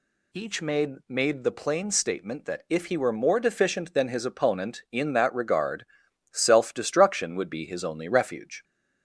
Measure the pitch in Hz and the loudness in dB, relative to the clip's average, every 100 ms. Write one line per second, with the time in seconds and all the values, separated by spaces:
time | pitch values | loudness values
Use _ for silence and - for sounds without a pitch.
0 | _ _ _ 180 220 - 156 147 147 135 | _ _ _ -12 -8 -6 -2 0 -2 -6
1 | _ 127 139 139 120 - 143 156 208 190 | _ -2 0 0 -2 -2 -4 -4 -2 -2
2 | - 87 92 139 - 76 _ 165 - 170 | 0 -4 -6 -8 -8 -8 _ -4 -2 0
3 | 127 110 135 220 233 - 185 - 170 143 | 0 2 2 2 0 2 0 0 -2 -2
4 | 131 120 123 - 127 92 101 - _ 120 | 0 -2 -4 0 0 2 -4 -8 _ -4
5 | 151 123 123 123 113 85 71 78 - _ | 0 2 0 0 0 2 0 -6 -14 _
6 | _ _ _ - - 113 - - 113 170 | _ _ _ -2 6 6 6 -6 -2 6
7 | 190 - 85 87 87 80 80 90 87 78 | 6 4 -6 -6 -6 -6 -6 -6 -6 -6
8 | 82 127 - 69 - - _ _ _ _ | 0 0 0 -10 -14 -18 _ _ _ _